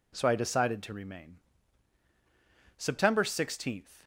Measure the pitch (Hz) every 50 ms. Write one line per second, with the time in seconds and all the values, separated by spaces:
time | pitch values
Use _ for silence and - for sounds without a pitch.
0 | _ _ - - - 127 117 110 120 - - 131 123 120 113 104 101 - 104 101
1 | 98 95 95 90 80 80 90 90 _ _ _ _ _ _ _ _ _ _ _ _
2 | _ _ _ _ _ _ _ _ _ _ _ _ _ - _ _ - - 131 -
3 | 190 214 220 214 202 - - - 156 - - - - 135 110 95 - - - -
4 | -